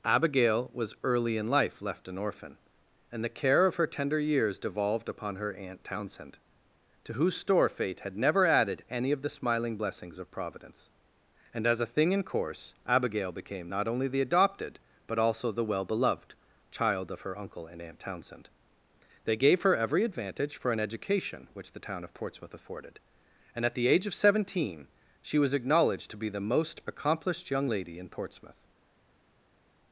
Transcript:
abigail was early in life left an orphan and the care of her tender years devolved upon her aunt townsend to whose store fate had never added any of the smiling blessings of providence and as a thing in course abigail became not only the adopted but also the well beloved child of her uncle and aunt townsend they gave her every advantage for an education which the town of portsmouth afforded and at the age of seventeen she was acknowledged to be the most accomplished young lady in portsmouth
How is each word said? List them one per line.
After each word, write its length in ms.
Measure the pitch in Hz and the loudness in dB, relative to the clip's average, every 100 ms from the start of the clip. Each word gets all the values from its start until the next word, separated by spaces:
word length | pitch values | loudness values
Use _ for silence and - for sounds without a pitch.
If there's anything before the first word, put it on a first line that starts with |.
abigail 680 | 113 120 156 135 117 110 127 | 4 4 4 4 4 4 0
was 220 | 123 110 - | -4 -6 -2
early 340 | 131 123 117 110 | 0 2 2 0
in 100 | 107 | 0
life 320 | 139 117 - | 0 0 -2
left 280 | 101 - - | -6 -6 -8
an 100 | 92 | -6
orphan 400 | 104 - 76 - _ _ _ _ _ | -6 -6 -16 -18 _ _ _ _ _
and 120 | 120 | -6
the 60 | 113 | -6
care 380 | - 139 147 185 | 0 2 4 4
of 80 | |
her 100 | 180 | 2
tender 340 | 160 - 143 151 | -2 -2 -2 0
years 380 | 151 147 107 95 | 2 2 2 0
devolved 500 | 110 95 101 113 110 | -4 0 0 0 -2
upon 280 | - 104 | -6 -6
her 180 | 98 104 | -4 -6
aunt 300 | 95 92 92 | -6 -12 -12
townsend 560 | - 104 101 - 71 - _ _ _ _ _ _ | -8 -6 -8 -10 -16 -18 _ _ _ _ _ _
to 100 | - | -10
whose 240 | 113 175 170 | 0 0 0
store 320 | - 185 120 | 2 4 4
fate 300 | - 101 90 | 2 -4 -2
had 180 | 98 95 | -8 0
never 300 | 131 175 180 | 2 4 4
added 360 | 139 104 82 - | 4 4 -2 -4
any 220 | 123 127 | -2 0
of 100 | 139 | 0
the 80 | 139 | -2
smiling 480 | - 123 117 117 107 | -2 0 0 0 -2
blessings 400 | 104 - 90 90 | -4 -4 -12 -12
of 140 | 90 | -10
providence 580 | - 85 - - - - _ _ _ _ _ _ | -6 -8 -8 -18 -20 -20 _ _ _ _ _ _
and 140 | 120 113 | -2 2
as 120 | 117 | 2
a 60 | |
thing 280 | 120 - 160 | 2 4 4
in 100 | 196 | 2
course 500 | 185 113 80 78 - _ - | 0 -2 -2 -6 -14 _ 2
abigail 440 | 127 123 104 92 | 2 4 0 -2
became 400 | 90 - 98 87 | -6 -8 -8 -4
not 200 | 98 104 | -2 0
only 180 | 120 135 | 0 0
the 140 | 135 | 0
adopted 580 | 127 175 196 - 73 - _ _ - | 2 4 2 0 -8 -8 _ _ -4
but 100 | 113 | 2
also 320 | 113 110 120 | 2 2 -2
the 160 | 104 110 | 0 0
well 180 | 98 | 0
beloved 500 | 95 110 123 85 - - _ _ _ | 0 2 2 0 -8 -20 _ _ _
child 400 | - 113 95 90 | -2 0 0 -4
of 120 | 92 | -6
her 140 | 95 95 | -8 -8
uncle 300 | 98 87 82 | -10 -10 -12
and 140 | 85 | -12
aunt 180 | 85 - | -14 -12
townsend 520 | - 87 80 69 - _ _ _ _ _ _ - | -10 -10 -12 -18 -20 _ _ _ _ _ _ -8
they 100 | - | -2
gave 280 | 110 135 175 | 4 6 6
her 120 | 196 | 4
every 300 | 139 110 160 | 2 2 2
advantage 500 | 220 151 98 90 147 | 0 -2 -6 -4 -4
for 160 | - 127 | -2 -2
an 80 | 113 | 0
education 720 | 104 110 - 202 - 67 - | -2 -4 -2 -2 -2 -12 -12
which 180 | 98 - | -14 -12
the 80 | - | -14
town 240 | - 95 | -10 -8
of 80 | 87 | -10
portsmouth 420 | - 101 - 87 | -8 -10 -8 -16
afforded 460 | 85 - 85 71 - _ _ _ _ _ | -16 -12 -12 -12 -20 _ _ _ _ _
and 120 | 120 | -2
at 100 | 120 | -2
the 140 | 127 120 | 2 4
age 180 | 165 196 | 4 2
of 80 | |
seventeen 720 | - 208 202 202 185 117 80 69 _ _ _ | 4 4 4 -2 -2 -2 -4 -16 _ _ _
she 180 | - 151 | 0 2
was 140 | 139 | 4
acknowledged 560 | 135 123 160 135 95 - | 2 2 4 4 2 -6
to 60 | 107 | -6
be 120 | 107 | -4
the 100 | 98 | -2
most 420 | 101 135 160 - - | 0 0 0 -6 -12
accomplished 640 | - 147 160 - 170 - | -4 0 0 -2 -6 -4
young 180 | 135 139 | -2 0
lady 300 | 104 87 85 | -2 -4 -10
in 120 | 90 | -10
portsmouth 580 | - 95 - 80 - _ _ _ _ _ _ _ _ _ _ _ _ _ | -8 -8 -10 -18 -20 _ _ _ _ _ _ _ _ _ _ _ _ _